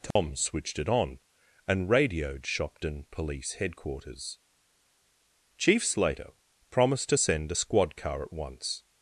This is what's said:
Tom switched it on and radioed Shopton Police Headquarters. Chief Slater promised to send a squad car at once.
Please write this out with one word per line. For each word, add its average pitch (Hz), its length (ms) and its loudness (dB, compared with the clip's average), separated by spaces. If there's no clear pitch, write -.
Tom 76 340 0
switched - 440 -4
it 76 100 -2
on 90 300 0
and 95 220 2
radioed 80 560 2
Shopton 76 640 -4
Police 73 420 -6
Headquarters. - 840 -8
Chief 220 280 4
Slater - 480 0
promised 127 380 2
to 143 80 4
send 78 360 0
a 85 40 -4
squad 92 420 2
car 69 260 -4
at - 100 -8
once. 71 520 -8